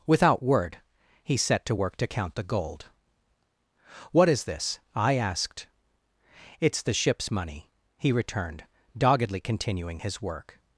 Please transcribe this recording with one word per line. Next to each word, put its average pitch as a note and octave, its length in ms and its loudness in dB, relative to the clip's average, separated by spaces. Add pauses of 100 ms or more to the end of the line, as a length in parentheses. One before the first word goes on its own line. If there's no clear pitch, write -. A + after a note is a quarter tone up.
Without D#3 360 4
word, A#2+ 340 2 (460)
he C3+ 140 0
set - 280 0
to A#2+ 100 0
work F#2+ 240 -2
to A#2+ 100 -2
count F#2 280 -6
the A2 80 -4
gold. E2 420 -4 (1300)
"What E3+ 160 8
is C#3+ 160 0
this?" - 340 -6 (160)
I A#2 200 2
asked. G#2 520 -4 (960)
"It's D#3 200 0
the A#2+ 120 -2
ship's - 360 0
money," D#2+ 400 -6 (280)
he C#3 160 0
returned, F2 500 -4 (340)
doggedly A#2 440 2
continuing F2 580 -4
his - 220 -8
work. - 400 -10 (160)